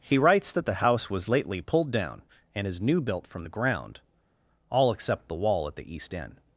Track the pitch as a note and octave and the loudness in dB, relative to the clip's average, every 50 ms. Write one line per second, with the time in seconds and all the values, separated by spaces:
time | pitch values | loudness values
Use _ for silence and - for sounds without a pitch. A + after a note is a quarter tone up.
0 | _ - C#3 C3+ C#3 E3 G3 G3+ - - - F3+ - - F#2+ - - A#2+ B2 A#2 | _ 2 2 6 6 6 6 6 2 0 -2 0 -2 -2 -2 2 4 4 4 2
1 | - - G2 F#2+ F2 G#2 A#2+ C#3+ - C#2+ G2 F#2 E2+ - - E3 E3 C#3+ A#2 A2 | 0 -2 -4 -4 0 2 0 0 0 -2 -6 -6 -4 0 0 0 0 0 -2 -2
2 | F#2 C#2 A1 - _ _ _ _ _ _ _ G2+ G2+ G2 F2+ F2 G2+ B2 E3 F#3 | -2 -4 -8 -12 _ _ _ _ _ _ _ -6 -4 -4 -4 -2 0 0 0 0
3 | C3+ A2+ F#2+ F2 - _ - F#2 E2+ F2 - G#2 A#2+ C3 A#2 D2+ A1+ G#1+ A1+ - | 0 -2 -4 -6 -8 _ -12 -12 -12 -8 -4 -2 0 0 0 -2 -6 -12 -16 -20
4 | _ _ _ _ _ _ _ _ _ _ _ _ _ _ - B2+ C3+ B2 G#2+ - | _ _ _ _ _ _ _ _ _ _ _ _ _ _ 2 4 4 4 2 0
5 | - - G#2+ - _ - E2 E2 G2 G#2+ G2+ F2 D2+ D2 - D2 - - E2 D#2+ | 0 -2 -2 -2 _ -8 -6 -2 0 2 2 0 -2 -4 -8 -10 -12 -12 -10 -10
6 | - - F2+ F2 C2+ G#1 - _ _ _ _ | -10 -8 -8 -8 -10 -10 -16 _ _ _ _